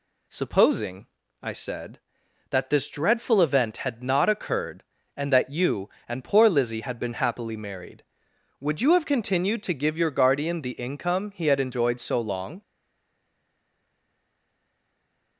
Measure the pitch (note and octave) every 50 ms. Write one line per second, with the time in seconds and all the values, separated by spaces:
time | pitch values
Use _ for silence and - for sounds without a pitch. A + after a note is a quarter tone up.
0 | _ _ _ _ _ _ - - C3+ - - F#3+ G#3+ D4+ B3+ C3+ G#2+ F#2+ F#2 F#2+
1 | A2+ _ _ _ _ _ _ _ - A2+ G#2 - - - F2+ E2+ E2 F#2+ A#2 _
2 | _ _ _ _ _ _ _ _ _ _ - C3 - _ D3 C#3+ - - - D3
3 | D3 F#3 A#3 A#3 - - A#3 G3+ F3 C#3 C#3 C3+ A#2+ A2 - - - C3 A#2 A2+
4 | B2 B2+ C3 C#3 E3 G3+ G#3+ - - - C3 G2+ E2+ E2 E2 F#2 _ _ _ _
5 | _ _ _ - C#3+ C#3+ C3 B2+ - - C3+ D#3+ F#3 D#3 A#2+ G2+ G2 - _ -
6 | _ - A#2+ C3 - - - G#3 A#3 A3 F3 C#3+ B2+ A2 A2+ A2 A2 C3+ A#2+ A#2
7 | B2 A#2+ A#2 - C3+ B2 - - A#2 A2+ A2+ G#2+ G#2+ G2+ G2 F2+ F2+ F#2 - A#2
8 | _ _ _ _ _ _ _ _ _ _ _ _ C#3 D3 D#3 D#3 A3 C#4+ F4 F4
9 | D4+ - D4 B3 G#3 - G3 F3 F3+ G3 A3 G#3+ - - E3 B2 C#3+ D3+ D#3 D#3+
10 | E3+ D#3+ C3 C#3 C3 C3 C#3 D3 D3+ E3 F3 E3 C3 B2 - - B2 B2+ C#3+ C#3+
11 | - F3 F3 F#3+ G3+ G#3 - - E3+ D3+ C#3+ C3+ C3+ C3 A#2+ B2 A#2+ A#2+ B2 B2
12 | - - C#3 A#2+ A2+ G#2+ G2 F#2 F#2 G#2 D#3 G3+ _ _ _ _ _ _ _ _
13 | _ _ _ _ _ _ _ _ _ _ _ _ _ _ _ _ _ _ _ _
14 | _ _ _ _ _ _ _ _ _ _ _ _ _ _ _ _ _ _ _ _
15 | _ _ _ _ _ _ _